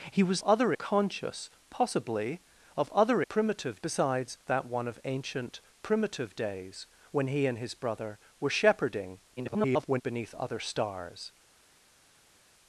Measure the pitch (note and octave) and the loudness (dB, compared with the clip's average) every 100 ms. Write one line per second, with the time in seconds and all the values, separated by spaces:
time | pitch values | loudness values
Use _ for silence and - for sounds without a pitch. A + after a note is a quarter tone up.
0 | - - F#3 F#3 - G#3+ A#3+ C#3+ - G3+ | 0 2 4 4 4 6 4 2 2 2
1 | G3+ - - - - - _ - B3 - | 2 -2 -8 -8 -14 -18 _ -2 0 0
2 | A#2+ A2 G#2+ E3+ _ - - - C#3+ - | 0 -2 -2 -6 _ -20 -10 -2 0 4
3 | A3 A3+ C#3+ G#3+ A3 G3 C3+ A2 E3 - | 4 4 2 2 0 0 -4 -4 -4 0
4 | D3 B2+ C3 - - C3 B2+ A#2+ A#2+ A#2 | 2 2 -2 -10 -2 0 0 -2 -4 -4
5 | C#3 C3+ - C3+ B2 - - _ - G#3+ | -4 -4 -4 -6 -8 -12 -20 _ 0 0
6 | G#3 - A#2 - A2 F#2+ F#2 - - _ | 0 -2 -6 -4 -4 -4 -10 -14 -18 _
7 | - D3 C3+ C#3+ C3+ A#2 A#2 - B2 G#2+ | -4 -2 0 2 2 0 -6 -4 -4 -4
8 | A2+ G#2 - _ C#3 - G#3+ G#3 C3+ G#2 | -6 -10 -20 _ -2 4 4 4 0 -2
9 | F#2 F#2 _ - B2 G#3 G#3 B2 - C3 | -6 -12 _ -10 -4 0 4 2 2 0
10 | B2+ A#2+ A2 - B2+ A2 - - G#2+ F#2+ | 0 -4 -6 -8 -6 -6 -4 -2 -2 -4
11 | E2+ - - _ _ _ _ _ _ _ | -10 -12 -18 _ _ _ _ _ _ _
12 | _ _ _ _ _ _ | _ _ _ _ _ _